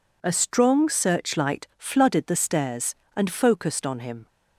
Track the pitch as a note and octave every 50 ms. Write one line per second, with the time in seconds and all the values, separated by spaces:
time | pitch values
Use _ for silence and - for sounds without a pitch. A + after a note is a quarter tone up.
0 | _ _ _ _ - F3+ F3 - - - - - A#3+ B3 C4+ C#4+ D#4 D4+ - -
1 | - F#3+ F3 - - - - E3 C#3+ C#3 - - - _ _ _ - - - C4+
2 | C4 B3+ - E3 - - F3 - - - - D#3 C#3 C3 A#2+ A#2+ - - - _
3 | _ _ _ G#3 G3+ F3+ - - - A#3+ A3 - - E3 - - - C#3 C3 A#2+
4 | A#2+ B2 A#2 A#2 A2 _ _ _ _ _ _